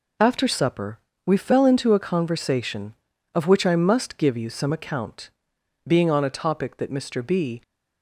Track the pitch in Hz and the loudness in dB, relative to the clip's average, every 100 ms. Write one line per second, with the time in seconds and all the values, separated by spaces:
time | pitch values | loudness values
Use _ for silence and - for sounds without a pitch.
0 | _ _ 220 - 254 - 131 - 101 113 | _ _ 0 2 -2 0 -2 -2 -10 -12
1 | _ _ - 196 - 254 269 254 233 202 | _ _ 0 0 4 4 6 4 4 2
2 | - 175 165 165 - 127 - 107 104 _ | 2 -2 -2 -4 -2 -2 -4 -10 -12 _
3 | _ _ _ 170 156 190 185 170 175 247 | _ _ _ -4 2 4 4 2 2 0
4 | - - 147 117 113 - 139 156 - 139 | -2 -2 0 0 -8 -6 -4 -4 -6 -8
5 | 98 - - _ _ _ _ _ - 170 | -8 -12 -20 _ _ _ _ _ 0 2
6 | 170 143 139 - 160 156 131 - - 139 | 4 2 -2 -2 -4 -4 -6 -6 -6 -6
7 | - 127 120 185 139 120 _ _ _ _ | -6 -8 -2 -2 -2 -8 _ _ _ _